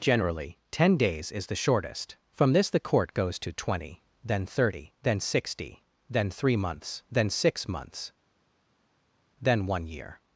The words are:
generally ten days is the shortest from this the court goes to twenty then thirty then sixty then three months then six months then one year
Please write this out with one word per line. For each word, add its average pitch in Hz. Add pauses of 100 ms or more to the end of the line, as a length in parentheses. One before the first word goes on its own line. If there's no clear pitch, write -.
generally 85 (140)
ten 175
days 87
is 101
the 101
shortest - (160)
from 139
this 190
the 165
court -
goes 92
to 85
twenty 80 (240)
then 101
thirty 101 (100)
then 110
sixty - (260)
then 104
three 127
months 87
then 113
six -
months - (1300)
then 117
one 90
year 67 (160)